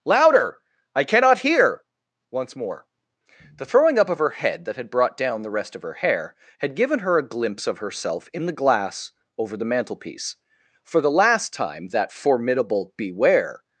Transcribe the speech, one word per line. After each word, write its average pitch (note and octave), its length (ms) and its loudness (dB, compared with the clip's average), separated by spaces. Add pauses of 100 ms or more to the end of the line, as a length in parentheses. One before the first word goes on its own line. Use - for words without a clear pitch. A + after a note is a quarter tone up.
"Louder! B3 520 4 (380)
I C#3 80 2
cannot B3 360 4
hear! B3+ 440 2 (480)
Once B2+ 240 -6
more" G#2 320 -8 (680)
The C3+ 80 -10
throwing C#4+ 340 4
up F#3 100 4
of E3+ 100 -2
her D3+ 120 2
head A2+ 340 -4
that G#2+ 100 -6
had A#2 140 -10
brought B2 280 0
down B2 240 -2
the G#2+ 80 -10
rest G#2 260 -4
of F2+ 60 -10
her D#2+ 120 -8
hair F#2 420 -2 (240)
had C#3+ 160 -6
given C4 240 0
her F#3 180 0
a C#3 100 -2
glimpse A2+ 400 -4
of G#2 120 -4
herself F2+ 540 -6
in E3 120 -6
the F3 60 -4
glass B2+ 600 -2 (260)
over G#2+ 180 -6
the G#2 100 -6
mantelpiece. A#2 720 -6 (460)
For - 180 0
the C#3+ 100 0
last G#3 420 2
time E2 360 -8
that G#2 220 -2
formidable A#2 880 -2
"Beware!" G2+ 680 0 (160)